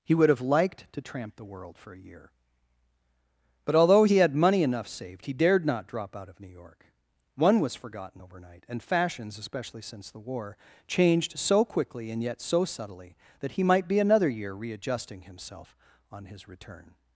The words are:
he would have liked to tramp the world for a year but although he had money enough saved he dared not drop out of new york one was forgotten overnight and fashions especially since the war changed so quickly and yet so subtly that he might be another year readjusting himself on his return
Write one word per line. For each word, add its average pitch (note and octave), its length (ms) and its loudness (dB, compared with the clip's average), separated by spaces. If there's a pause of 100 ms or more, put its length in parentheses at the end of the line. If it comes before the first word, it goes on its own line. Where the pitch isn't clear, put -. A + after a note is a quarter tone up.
he - 100 2
would D#3+ 160 6
have C3 120 2
liked D3+ 520 0
to - 80 -8
tramp A#2 340 -10
the A2 100 -16
world F#2 320 -14
for - 160 -18
a F#2+ 60 -18
year F#2 320 -20 (1300)
but D3 100 -2
although F3 280 8
he G3+ 140 4
had E3 180 4
money F3+ 280 4
enough B2 240 -2
saved F#2 380 -14
he C#3 80 -6
dared E3+ 320 2
not A#2 220 -2
drop G#2+ 280 -10
out F#2+ 140 -12
of F#2 100 -20
new G2 100 -16
york F2 380 -20 (480)
one F#3+ 240 6
was C#3 160 -2
forgotten G2+ 460 -14
overnight F2 480 -20
and A#2+ 160 -8
fashions E3+ 540 -4
especially A2+ 460 -12
since - 280 -16
the A2+ 80 -18
war A2 380 -10 (300)
changed E3+ 520 2
so G3+ 240 4
quickly A#2+ 480 -4
and A2+ 120 -4
yet A#2+ 180 -6
so F3 240 0
subtly F#2 520 -12 (240)
that C#3 120 -8
he F#3+ 100 -2
might F3+ 260 4
be G3+ 100 2
another G3+ 300 4
year G#2 240 -6
readjusting A2 720 -8
himself F2+ 540 -18 (340)
on G2+ 160 -16
his G2 200 -18
return E2+ 500 -20 (180)